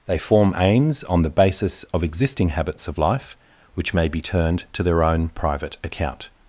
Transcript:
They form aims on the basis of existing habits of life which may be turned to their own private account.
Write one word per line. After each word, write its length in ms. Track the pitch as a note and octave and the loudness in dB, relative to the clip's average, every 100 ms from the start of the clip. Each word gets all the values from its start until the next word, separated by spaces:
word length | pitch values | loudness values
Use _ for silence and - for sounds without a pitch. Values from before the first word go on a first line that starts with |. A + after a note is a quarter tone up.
They 120 | - F2 | -2 -2
form 360 | - G#2+ G2+ F2 | 4 4 4 4
aims 460 | F#2 A2+ D3+ D3 | 4 4 2 -2
on 180 | - F2+ | 0 2
the 80 | D#2+ | 2
basis 540 | F2+ F#2+ F#2+ F#2+ - - | 4 2 2 -4 -4 -4
of 100 | F2 | -2
existing 460 | E2 E2 C3+ - F2 | -2 0 0 0 -2
habits 380 | D#2+ D#2 - - | 0 -4 -6 -8
of 120 | D2+ | 0
life 400 | D#2 A2 - - _ _ _ | 0 0 -6 -20 _ _ _
which 200 | - - | -6 -2
may 140 | F#2 E2 | 0 0
be 140 | D#2 | -2
turned 460 | - F#2 E2 F2 - | -2 0 0 -2 -6
to 100 | - | -4
their 200 | F2 E2 | 0 2
own 260 | D#2+ E2 E2 | 2 2 -2
private 480 | - D#2+ C#2+ D2+ - | -2 -4 -4 -8 -10
account. 460 | D#2+ - D2 - - _ | -12 -6 -6 -6 -18 _